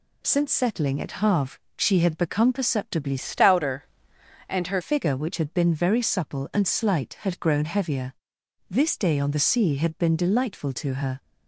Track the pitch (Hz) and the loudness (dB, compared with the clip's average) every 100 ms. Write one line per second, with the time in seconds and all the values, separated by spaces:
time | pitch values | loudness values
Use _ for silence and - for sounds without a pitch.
0 | _ _ - 277 294 - 247 - 143 139 | _ _ -2 -2 -2 0 -2 0 -2 0
1 | 156 - 214 170 135 - _ - - 190 | -6 0 2 2 0 -8 _ -6 0 4
2 | 170 156 170 - 240 254 247 220 - 160 | 2 0 -2 2 2 2 -2 -2 -2 -4
3 | 139 135 - - 208 185 147 131 _ _ | -2 -4 -6 4 4 4 0 -4 _ _
4 | _ _ - - - 185 170 190 - 294 | _ _ -20 -20 -6 -4 -2 -4 0 0
5 | 156 131 156 - 151 - 175 156 175 233 | 0 0 -2 -2 -2 2 2 2 2 2
6 | 226 - 156 139 139 - 196 - 220 165 | 0 -4 -4 -6 -4 -2 -2 0 0 0
7 | 127 - 190 175 165 147 151 196 170 135 | -2 -6 -6 -2 0 0 0 -2 -2 -4
8 | 127 _ _ _ _ _ _ 190 320 - | -4 _ _ _ _ _ _ 0 0 0
9 | 180 143 143 143 - 247 190 139 160 - | 0 2 0 0 0 2 2 2 -2 0
10 | 165 160 180 220 254 - 139 131 139 131 | 0 2 2 0 -2 -4 -6 -4 -4 -2
11 | 135 131 _ _ | -4 -6 _ _